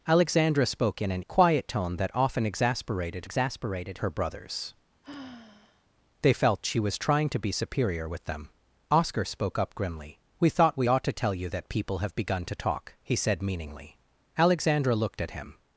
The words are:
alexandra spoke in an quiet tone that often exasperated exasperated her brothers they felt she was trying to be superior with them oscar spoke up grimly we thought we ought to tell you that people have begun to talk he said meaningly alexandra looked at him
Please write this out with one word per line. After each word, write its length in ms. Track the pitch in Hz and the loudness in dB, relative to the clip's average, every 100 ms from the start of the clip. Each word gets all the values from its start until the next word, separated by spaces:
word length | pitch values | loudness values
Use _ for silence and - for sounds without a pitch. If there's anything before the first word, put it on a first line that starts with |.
| - | 4
alexandra 580 | 170 165 165 160 143 | 4 6 4 4 4
spoke 340 | 123 - 113 - | 2 2 -2 0
in 120 | 98 | -2
an 100 | 92 - | -2 0
quiet 400 | - 175 151 - | 4 6 4 0
tone 300 | 117 87 87 | -2 -2 -2
that 120 | 95 | -2
often 320 | 123 131 - 110 | 0 0 0 -2
exasperated 800 | - 120 127 - 98 85 92 | 0 0 0 -4 -4 -4 -6
exasperated 760 | - - 131 - 110 92 90 92 | -4 -2 -2 -4 -6 -4 -6 -4
her 100 | 101 | -4
brothers 680 | 80 80 87 - - - _ _ _ - 285 262 240 220 208 _ _ _ _ _ _ | -2 -4 -4 -10 -10 -10 _ _ _ -18 -16 -14 -16 -20 -20 _ _ _ _ _ _
they 120 | 143 | 2
felt 320 | 120 127 101 - | 4 2 2 -2
she 120 | 120 | -2
was 200 | 104 - | -2 -2
trying 320 | - 147 151 | 0 0 0
to 100 | - | -2
be 120 | 98 | -4
superior 540 | - - - 113 85 80 | -4 -4 0 0 -2 -4
with 180 | 82 - | -8 -8
them 240 | 76 73 _ _ _ _ | -10 -12 _ _ _ _
oscar 340 | 156 165 - | 2 2 -2
spoke 340 | 95 - 98 - | -4 -2 -4 -2
up 160 | 98 | -4
grimly 460 | - 92 82 76 - _ _ | -2 -4 -4 -12 -18 _ _
we 100 | 165 | 2
thought 260 | - 165 135 | 4 2 4
we 140 | 120 | 2
ought 160 | 131 | 2
to 80 | - | 0
tell 240 | - 113 92 | -2 -2 -2
you 140 | 90 | -4
that 200 | 90 - | -6 -4
people 300 | 113 - 95 | -4 -2 -2
have 160 | 101 - | -2 -2
begun 300 | 104 95 85 | -2 -2 -4
to 100 | - | -4
talk 400 | - 71 - _ | -2 -2 -8 _
he 120 | - 123 | -4 -2
said 280 | - 92 | 0 0
meaningly 560 | 98 90 76 71 - _ _ _ _ - | -2 -4 -8 -12 -16 _ _ _ _ 2
alexandra 560 | 170 175 170 147 131 110 | 2 4 2 2 2 2
looked 260 | 107 - | 0 -2
at 100 | 85 | -6
him 280 | - 73 - _ | -6 -14 -18 _